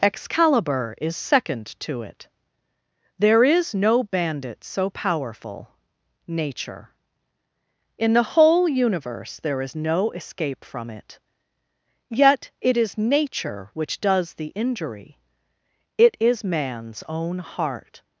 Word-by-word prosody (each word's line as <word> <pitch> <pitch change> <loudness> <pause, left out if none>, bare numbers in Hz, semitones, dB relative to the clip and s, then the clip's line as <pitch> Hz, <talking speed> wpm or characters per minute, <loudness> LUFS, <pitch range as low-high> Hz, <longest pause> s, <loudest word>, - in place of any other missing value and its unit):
Excalibur 200 - +2
is 160 +2 -3
second 155 - 0
to 135 -6 -5
it. 110 - -14 0.9
There 220 +3 +6
is 325 -2 +3
no 220 +6 +3
bandit 160 - -4
so 190 0 -2
powerful 135 - -5 0.6
Nature. 160 -5 -6 1.1
In 225 0 +3
the 235 +1 +6
whole 330 +3 +7
universe 215 - -2
there 140 -4 -3
is 135 +2 -7
no 160 +7 0
escape 155 -5 -7
from 120 -2 -9
it. 110 -2 -15 0.9
Yet 275 +3 +5
it 255 -1 +2
is 225 -4 0
Nature 225 - -1
which 155 -1 -4
does 190 -4 +1
the 155 -1 -8
injury. 160 - -5 0.8
It 470 0 +7
is 235 0 +2
man's 130 - -4
own 165 +3 -4
heart. 180 - -6
175 Hz, 115 wpm, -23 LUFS, 140-235 Hz, 1.1 s, whole